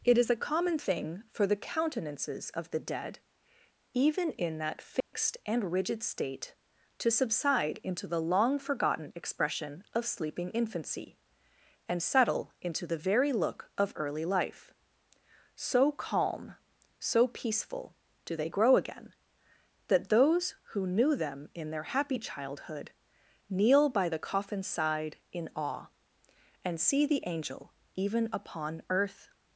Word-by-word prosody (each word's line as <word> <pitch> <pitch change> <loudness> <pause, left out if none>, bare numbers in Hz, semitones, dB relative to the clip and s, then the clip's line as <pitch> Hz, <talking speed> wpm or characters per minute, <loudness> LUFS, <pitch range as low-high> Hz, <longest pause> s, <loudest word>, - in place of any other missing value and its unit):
It 245 -1 +7
is 245 0 +5
a 235 - +1
common 330 +1 +1
thing 190 - -3
for 205 - +2
the 205 +1 +2
countenances 220 - -3
of - - -6
the - - 0
dead, - - -6 0.7
even 305 +6 +3
in 165 -3 -3
that 155 0 -3
fixed - - -1
and 210 -5 0
rigid 200 +4 0
state, 135 -1 -4 0.4
to 230 - +3
subside 240 - +3
into 180 -2 -4
the 165 0 -1
long 205 +12 +3
forgotten 275 - -1
expression 150 -1 -3
of 235 +1 0
sleeping 175 -3 -3
infancy, 220 -9 -3 0.7
and 175 0 -1
settle 255 +6 +3
into 175 0 -3
the 165 - -1
very 220 - +3
look 215 -8 -2
of 200 -1 +2
early 150 +1 -3
life; 185 +2 -1 0.8
so 265 +3 +3
calm, 290 - -2 0.4
so 235 +1 +4
peaceful, 245 - -4 0.3
do 165 - -5
they 155 +1 -2
grow 225 +8 +6
again, - - -5 0.7
that - - +3
those 320 +11 +5 0.2
who 200 -3 -1
knew 235 +12 +4
them 145 - -5
in 155 -2 -6
their 155 0 -4
happy 275 -1 0
childhood, 140 -5 -8 0.6
kneel 250 +10 +6
by 195 -8 +1
the 160 -1 -2
coffin's 195 +2 -3
side 155 -1 -1 0.2
in 170 -2 -5
awe, 150 -1 -4 0.7
and 170 -2 -3
see 280 - +5
the 290 -2 +1
Angel 160 -6 -5 0.2
even 225 +4 0
upon 160 -6 -6
earth. 200 +2 0
195 Hz, 140 wpm, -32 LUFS, 160-250 Hz, 0.8 s, It